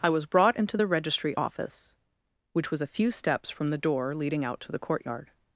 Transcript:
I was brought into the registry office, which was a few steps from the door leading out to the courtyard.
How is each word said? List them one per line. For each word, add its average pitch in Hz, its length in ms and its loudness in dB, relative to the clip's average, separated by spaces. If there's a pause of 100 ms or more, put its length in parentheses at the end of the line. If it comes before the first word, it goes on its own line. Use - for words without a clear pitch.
I 175 60 4
was 160 160 0
brought 185 320 4
into 214 220 4
the 208 100 6
registry 160 480 0
office, - 600 -6 (580)
which 165 160 -2
was 147 140 -2
a 143 40 -4
few 226 240 0
steps - 380 -2
from 151 220 -4
the 151 80 -2
door 139 340 0
leading 147 320 -2
out 120 160 -6
to - 100 -14
the 147 80 -6
courtyard. 139 520 -4 (240)